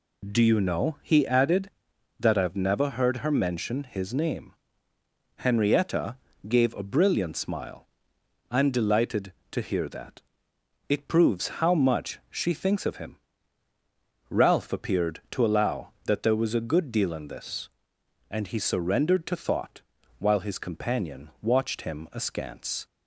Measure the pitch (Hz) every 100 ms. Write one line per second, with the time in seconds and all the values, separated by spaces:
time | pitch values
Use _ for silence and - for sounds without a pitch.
0 | _ _ 101 104 117 110 95 85 131 151
1 | - 151 135 127 139 185 190 _ _ _
2 | _ _ 113 104 90 95 95 104 143 123
3 | 127 123 139 143 90 87 - 127 139 98
4 | 95 127 165 90 - _ _ _ _ _
5 | _ _ _ - 127 117 104 135 185 82
6 | 80 127 _ _ 110 120 117 104 98 127
7 | 196 139 87 - - 80 58 - _ _
8 | _ _ _ _ _ 127 143 123 107 107
9 | 117 104 98 _ _ - - 95 76 65
10 | 60 - _ _ _ _ _ _ _ 143
11 | - 165 160 90 - - 165 175 131 101
12 | - - _ - 180 160 190 202 - -
13 | 85 80 _ _ _ _ _ _ _ _
14 | _ _ _ 98 143 156 - 95 - 92
15 | 85 80 _ - 113 107 104 69 - _
16 | - 104 113 110 113 117 117 170 151 110
17 | 95 80 76 65 - - - _ _ _
18 | _ _ _ 107 104 110 - 95 87 104
19 | 156 185 - 170 - 78 - - _ _
20 | _ _ 101 104 95 - - 82 - 123
21 | 82 67 76 _ 107 127 131 - 87 76
22 | 80 120 - - 67 - - - - _